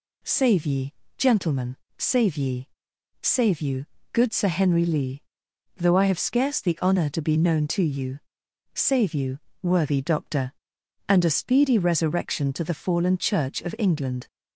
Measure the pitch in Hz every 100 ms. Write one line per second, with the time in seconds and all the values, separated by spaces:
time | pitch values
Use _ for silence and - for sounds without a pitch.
0 | _ _ - - 254 185 151 139 131 _
1 | - - 262 220 165 135 123 127 _ _
2 | - 254 220 147 135 127 127 _ _ _
3 | _ _ - - 226 170 143 131 147 -
4 | - - 240 - 196 160 190 170 170 156
5 | 131 135 _ _ _ _ _ - 175 180
6 | 196 185 - 240 277 277 185 160 185 190
7 | 151 160 156 156 170 160 151 - 165 139
8 | 131 139 _ _ _ _ _ - - 262
9 | 196 147 131 135 - - 175 180 151 139
10 | 139 151 - 143 131 _ _ _ _ _
11 | - 190 170 - - 262 277 226 175 170
12 | 160 170 - - 139 139 160 160 - 170
13 | 175 185 - 185 131 - 175 - 196 151
14 | 131 127 - _ _